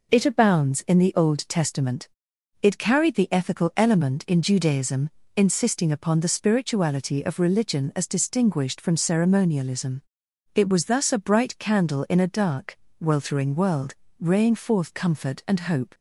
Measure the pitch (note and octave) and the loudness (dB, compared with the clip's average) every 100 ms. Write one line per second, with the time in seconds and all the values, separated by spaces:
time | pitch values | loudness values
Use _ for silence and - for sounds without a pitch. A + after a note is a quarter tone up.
0 | _ A#3+ D4 A#3 G#3+ E3+ C#3 C3+ - F3+ | _ 2 2 4 4 4 2 -2 2 4
1 | F#3 F#3 D#3+ D3 - E3+ D3+ - C3 B2 | 4 2 0 0 -4 -4 -4 -2 -4 -4
2 | - _ _ _ _ _ G#3 - F#3+ C#4 | -10 _ _ _ _ _ 0 0 0 2
3 | D#4+ A3 F#3 F3+ - - E3+ - A#3 G3 | 2 0 0 0 -2 -2 -2 2 2 2
4 | C#3 C3+ - F3 D#3+ G3+ E3 C#3 C3 C3+ | 0 -4 0 0 2 2 2 0 -2 -4
5 | D3 - - - G3 - A#3+ - E3 D3+ | -4 -8 -8 0 0 2 -2 -2 -2 -2
6 | E3 D#3+ E3+ - G#3+ A#3+ - G#3+ E3 C#3 | 0 0 0 -2 0 0 0 -2 -2 -2
7 | - C#3+ C#3+ E3+ F3 G3 A3+ C#3+ C3+ - | -4 -4 -4 -2 0 0 -2 -4 -4 -6
8 | - F#3 - B3+ A#3 D#3 C3 - - E3 | -4 -4 -2 0 0 2 -4 -4 -2 -2
9 | - E3 F3+ G3 F3+ C#3+ C3 B2+ C3+ C3+ | 0 0 2 2 2 -2 -4 -6 -6 -8
10 | _ _ _ _ _ - G3 F#3 - B3 | _ _ _ _ _ 0 2 0 0 -2
11 | - A#3 - G#3 B3 - G3+ G#3 E3 C#3 | 0 -2 2 0 0 -6 -2 0 2 -2
12 | - F3 F#3 G#3+ G3 C3+ - - - _ | 0 0 0 0 -2 -2 -8 -20 -20 _
13 | D#3+ D3+ - C#3+ C#3 C#3 G3 D3+ C3 - | -2 -2 -2 -2 -2 0 0 -2 -6 -14
14 | - _ E3+ G3 A3+ A3 - G#3 D#3+ - | -20 _ 0 2 2 0 0 -2 -2 -4
15 | F3+ D3+ C#3 C3 - F#3+ F3 D3+ B2 _ | -2 -2 -4 -8 -4 -4 -2 -4 -4 _